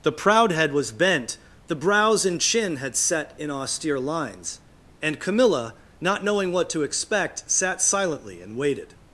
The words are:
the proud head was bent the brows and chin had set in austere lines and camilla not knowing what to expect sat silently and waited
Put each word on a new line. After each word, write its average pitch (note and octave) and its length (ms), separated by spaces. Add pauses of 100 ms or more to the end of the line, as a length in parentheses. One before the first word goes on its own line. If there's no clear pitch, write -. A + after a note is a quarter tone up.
the D#3 80
proud G#3+ 400
head D#3 220
was C#3 180
bent C#3+ 460 (300)
the E3 80
brows G3+ 500
and F3 160
chin G3+ 360
had B2+ 200
set - 400
in D3+ 140
austere C#3 480
lines B2+ 600 (420)
and D#3 180
camilla F#3 540 (260)
not F#3 240
knowing G3+ 280
what F3 180
to D#3+ 120
expect - 680
sat F3+ 320
silently C#3 580
and G2+ 160
waited B2+ 400 (180)